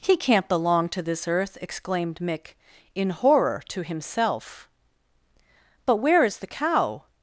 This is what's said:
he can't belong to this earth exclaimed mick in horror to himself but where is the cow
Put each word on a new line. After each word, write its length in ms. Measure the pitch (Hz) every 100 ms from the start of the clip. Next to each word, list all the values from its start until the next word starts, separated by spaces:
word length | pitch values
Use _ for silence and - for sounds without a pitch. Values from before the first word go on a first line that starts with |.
he 160 | - 339
can't 320 | - 214 -
belong 400 | 175 170 170 170
to 140 | -
this 240 | 165 165 170
earth 320 | 175 196 -
exclaimed 560 | 185 - - 180 170 160
mick 380 | 175 156 - _ _ - _
in 160 | - 190
horror 500 | 175 262 294 143 107 -
to 140 | 196
himself 840 | 160 160 - - 226 113 - - - _ _ _ _ _ _ _ _ _ _ _
but 120 | - 214
where 260 | 269 349
is 140 | 226 -
the 100 | -
cow 560 | - 311 294 120 110 _ _